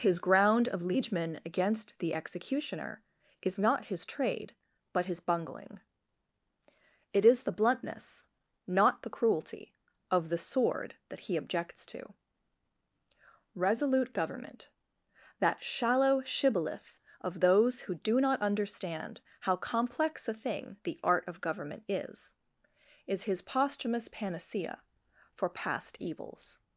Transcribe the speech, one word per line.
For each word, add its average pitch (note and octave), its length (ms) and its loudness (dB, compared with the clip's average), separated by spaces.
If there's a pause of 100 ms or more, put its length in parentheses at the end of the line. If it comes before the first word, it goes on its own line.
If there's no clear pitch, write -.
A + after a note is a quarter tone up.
His F#3 160 4
ground G#3 500 4
of F3 140 -2
liegemen E3+ 640 -2
against F#3+ 540 -2
the E3 160 -2
Executioner E3+ 880 -4 (400)
is F#3 160 -2
not A3 260 2
his F3+ 180 -4
trade - 520 -4 (380)
but F3+ 100 2
his F3 160 -2
bungling. - 600 -4 (1300)
It G3 140 4
is B3 160 8
the G3+ 100 -2
bluntness - 760 -2 (400)
not F#3+ 360 2
the G#3+ 80 -8
cruelty - 640 0 (360)
of E3 200 2
the E3 80 0
sword - 560 0 (160)
that - 180 -10
he F3+ 80 0
objects E3+ 520 -4
to. - 260 -10 (1400)
Resolute B3 600 2
government, - 560 -6 (720)
that - 220 2
shallow C4 640 2
shibboleth - 720 0 (240)
of F3 220 -2
those G#3 400 6
who F3 140 -4
do A3+ 260 2
not C4+ 180 0
understand G3+ 800 -4 (220)
how F#3 160 2
complex B3 720 -2
a A3 40 -4
thing A3 500 -6
the - 200 -2
art - 240 2
of F3 140 -12
government D#3+ 480 -4
is, - 420 -4 (760)
is F#3+ 180 -2
his F#3+ 200 -2
posthumous B3+ 680 -2
panacea - 760 -6 (500)
for F3+ 160 -2
past - 500 -6
evils. - 600 -4 (180)